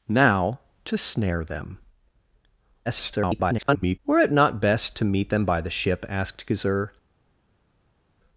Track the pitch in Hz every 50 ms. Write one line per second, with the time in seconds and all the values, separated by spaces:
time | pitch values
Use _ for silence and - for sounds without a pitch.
0 | _ - 107 123 139 123 101 95 90 98 123 - _ _ _ _ _ - 226 208
1 | - - - 123 107 92 85 85 82 - 78 76 - 87 95 - - - _ _
2 | _ _ _ _ _ _ _ _ _ _ _ _ _ _ _ _ _ 123 - -
3 | - - - 104 101 90 113 - 92 90 113 107 - - 143 - - 90 92 -
4 | _ 285 294 330 320 - 143 143 143 139 - 104 104 101 107 120 - - - -
5 | 113 101 98 98 98 - 104 107 104 92 87 82 82 85 - - - 98 90 -
6 | - - 98 98 95 - - - - - 110 98 - 98 98 98 101 104 _ _
7 | _ _ _ _ _ _ _ _ _ _ _ _ _ _ _ _ _ _ _ _
8 | _ _ _ _ _ _ _